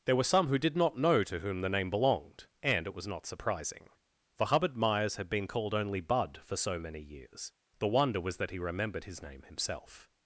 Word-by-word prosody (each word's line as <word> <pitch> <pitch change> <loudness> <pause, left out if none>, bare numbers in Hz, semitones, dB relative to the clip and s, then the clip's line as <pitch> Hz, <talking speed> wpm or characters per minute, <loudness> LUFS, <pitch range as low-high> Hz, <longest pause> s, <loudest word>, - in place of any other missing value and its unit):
There 130 - +5
were 130 - +4
some 185 +5 +5
who 135 0 +3
did 160 +3 +1
not 170 -6 +3
know 165 +1 +5
to 90 -2 -6
whom 95 -1 -4
the 95 - -1
name 95 -1 0
belonged; 130 +6 +1 0.2
and - - +3
it 95 - -8
was 90 +1 -8
not 100 -6 -8
surprising, - - -5 0.4
for - - 0
Hubbard 150 0 +3
Myers 105 -2 +2
had 100 -4 -7
been 100 -1 -1
called 105 0 -2
only 100 -3 -1
Bud 85 - -1
for - - -7
so 90 - -1
many 80 -2 -10
years, 75 -2 -12 0.2
the 105 - 0
wonder 125 -1 +3
was 90 0 -5
that - - -2
he 95 - -8
remembered 90 +4 -4
his 95 -6 -12
name 70 -2 -15
himself. - - -6
100 Hz, 220 wpm, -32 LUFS, 90-125 Hz, 0.4 s, There